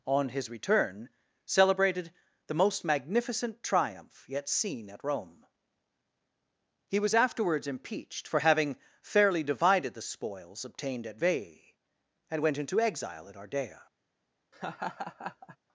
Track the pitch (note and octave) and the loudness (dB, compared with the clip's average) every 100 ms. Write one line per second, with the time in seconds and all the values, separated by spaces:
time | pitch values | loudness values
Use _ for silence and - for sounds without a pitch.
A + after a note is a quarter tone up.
0 | - C#3 C3+ C3 A#2 A2+ - G#3 A2+ G2 | 2 2 2 -4 -6 -8 2 2 2 -4
1 | A#2 _ _ _ - - F#3+ F#3+ F#3+ F3+ | -14 _ _ _ -2 4 6 6 2 2
2 | E3+ _ _ _ - D#3 G3+ - E3 D3 | -8 _ _ _ -4 2 4 2 0 0
3 | C3 A3 A#3 A3 A#3 - - F#3 C3+ F#2 | 2 0 0 -4 -6 -6 0 2 2 -4
4 | F2 - - C3+ C#3 - G#3 B2+ G#2 G2+ | -16 -20 -6 -6 -2 -2 -2 -6 -10 -6
5 | C#3 C3+ F2+ F2+ _ _ _ _ _ _ | -4 -4 -6 -20 _ _ _ _ _ _
6 | _ _ _ _ _ _ _ _ _ G3+ | _ _ _ _ _ _ _ _ _ 0
7 | G3+ A3+ A#3+ - G3 D3+ C#3 C3 - D3+ | 4 4 2 0 0 0 -2 -8 -6 -10
8 | - - - D#3 D#3 D3+ D3 B2+ _ _ | -8 -14 -2 2 4 4 2 -4 _ _
9 | - G#3 G3+ F3 C#3+ B2+ F3 G3 C3+ A2 | 2 4 4 2 0 2 4 4 0 -8
10 | - - A2+ F#2+ F2 G2+ A#2+ - C#3 B2+ | -12 -8 -8 -8 -12 -12 -12 -6 -6 -4
11 | A2 G#2+ E3+ D3+ F#2 D#2 _ _ _ _ | -8 0 0 0 -4 -18 _ _ _ _
12 | _ _ _ D#3 D#3 C#3+ C#3+ F#3+ A3+ D#3+ | _ _ _ 0 0 0 -2 0 0 -2
13 | G2 E2 F2+ G2 G#2+ C#3 A#2 D#2+ - _ | -10 -10 -14 -14 -6 -4 -4 -10 -20 _
14 | _ _ _ _ _ - F3 - F3+ - | _ _ _ _ _ -12 -12 -8 -10 -8
15 | - - - - - - _ | -14 -12 -14 -14 -20 -20 _